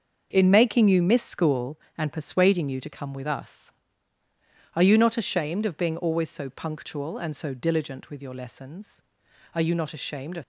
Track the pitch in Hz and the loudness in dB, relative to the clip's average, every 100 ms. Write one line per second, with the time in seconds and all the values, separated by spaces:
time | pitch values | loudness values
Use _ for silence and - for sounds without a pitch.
0 | _ _ _ 190 185 196 240 247 208 185 | _ _ _ 4 6 6 6 4 6 6
1 | 175 240 - - 160 127 123 151 _ - | 4 2 0 0 0 0 -4 -10 _ -6
2 | 151 - - - 185 180 143 131 127 - | -4 -4 -4 4 4 4 -2 -4 -8 -10
3 | 139 139 143 139 - - - _ _ _ | -10 -6 -6 -6 -8 -18 -20 _ _ _
4 | _ _ _ _ _ _ _ - 190 220 | _ _ _ _ _ _ _ 2 6 6
5 | 226 233 - 180 151 185 214 156 170 160 | 4 2 -2 -2 -2 -2 -4 -2 -4 -2
6 | 170 165 160 - 135 - 160 156 - 147 | -2 -2 -2 -6 -10 -8 -8 -8 -8 -8
7 | 143 220 170 147 151 131 165 165 151 135 | -8 -6 -8 -6 -6 -2 0 0 -4 -12
8 | - 143 135 127 127 - 131 170 214 - | -12 -12 -10 -10 -12 -14 -14 -14 -16 -20
9 | _ _ _ _ _ 165 165 170 151 139 | _ _ _ _ _ -2 0 0 -2 -6
10 | - 139 143 175 | -8 -8 -8 -10